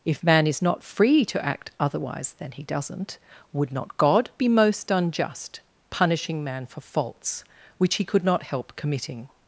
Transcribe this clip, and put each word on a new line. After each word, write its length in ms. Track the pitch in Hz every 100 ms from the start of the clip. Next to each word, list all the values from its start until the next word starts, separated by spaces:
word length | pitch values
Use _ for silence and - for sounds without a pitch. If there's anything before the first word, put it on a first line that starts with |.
If 200 | - 147
man 240 | 170 160 151
is 140 | 147
not 220 | 180 -
free 420 | - - 226 302
to 180 | 240 -
act 260 | 143 - - _
otherwise 540 | 143 151 135 - 131 _
than 140 | 143
he 100 | 135
doesn't, 560 | 147 147 - 180 196 - _ - _
would 200 | 143 139
not 240 | 131 - -
God 340 | 151 190 254 -
be 100 | 247
most 440 | 226 214 208 -
unjust, 720 | 185 175 160 147 - - - _ _ _
punishing 520 | - 170 165 - 160
man 240 | 143 131 127
for 140 | -
faults, 640 | - 156 120 - - - - _ - _
which 180 | 180 -
he 80 |
could 180 | 185 196
not 200 | 180 180
help 320 | - 131 -
committing. 540 | - 147 139 - 123 127 _